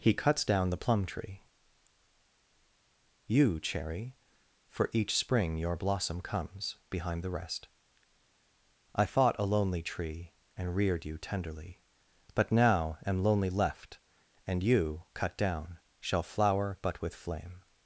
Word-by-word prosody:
(He 110 -2 +6
cuts 145 +3 +3
down 95 -6 +2
the 90 - -1
plum 115 -6 +2
tree.) 95 +1 -9 1.8
"You, 115 - +5
cherry 85 - -4 0.5
(for - - 0
each 110 -3 +2
Spring 95 -11 +2
your 85 +2 -1
blossom 90 -1 -1
comes 100 +1 -5
Behind 85 -2 -4
the 95 - -3
rest), 90 - -5 1.3
I 105 - +5
fought 125 +4 +4
a 105 - 0
lonely 100 -4 +1
tree 85 0 -6 0.2
And 90 -1 -4
reared 95 -4 +1
you 80 +1 -7
tenderly, 85 -2 -7 0.5
but - - +2
now/,/ 105 -9 +5
am 95 -1 0
lonely 100 -2 +3
left, 100 +2 -1 0.5
and 90 -1 -1
you, 90 -8 +3
cut 90 -2 -3
down, 85 -3 -2 0.2
Shall - - 0
flower 100 -2 +1
but - - -3
with - - -3
flame." 90 +2 -9
95 Hz, 135 wpm, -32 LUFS, 85-105 Hz, 1.8 s, He